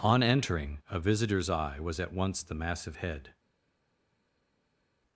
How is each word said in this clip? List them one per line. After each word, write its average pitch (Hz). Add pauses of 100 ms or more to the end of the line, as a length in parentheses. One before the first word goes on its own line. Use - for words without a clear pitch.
On 120
entering, 85 (100)
a 95
visitor's 101
eye 76
was 82
at 87
once 92
the -
massive 82
head. 78 (1800)